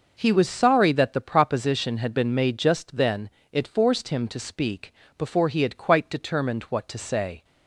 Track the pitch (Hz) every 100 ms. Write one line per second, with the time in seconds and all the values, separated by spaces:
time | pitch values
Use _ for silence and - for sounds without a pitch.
0 | _ _ 226 190 175 - 240 269 185 139
1 | 135 131 - 160 151 131 135 139 127 117
2 | 120 117 120 127 131 117 151 170 - 131
3 | 127 101 107 _ _ 143 139 - 233 247
4 | - 135 117 127 - - 127 98 - _
5 | _ - 147 175 165 151 131 - - 160
6 | - 147 - 156 131 113 - 113 - 110
7 | - 117 95 82 _ _